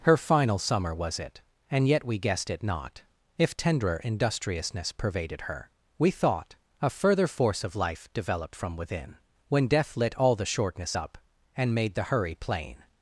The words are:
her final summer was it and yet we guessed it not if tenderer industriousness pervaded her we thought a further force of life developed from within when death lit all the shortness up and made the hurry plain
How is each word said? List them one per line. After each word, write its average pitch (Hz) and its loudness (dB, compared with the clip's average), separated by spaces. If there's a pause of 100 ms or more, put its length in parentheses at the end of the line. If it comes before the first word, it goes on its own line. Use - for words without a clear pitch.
her 160 8
final 135 4
summer 92 0
was 82 -4
it - -12 (280)
and 135 2
yet 147 4
we 120 -2
guessed 95 -2
it 87 -4
not 82 -4 (340)
if 165 2
tenderer 110 0
industriousness 104 -4
pervaded 87 -4
her - -10 (260)
we 160 4
thought 120 0 (260)
a 139 2
further 196 2
force 113 0
of 95 -8
life 85 -4
developed 87 -4
from 87 -6
within 85 -8 (320)
when 139 4
death 147 2
lit 117 0
all 127 4
the 101 -2
shortness 92 -4
up - -6 (380)
and 123 0
made 110 0
the 104 -2
hurry 87 0
plain - -6 (180)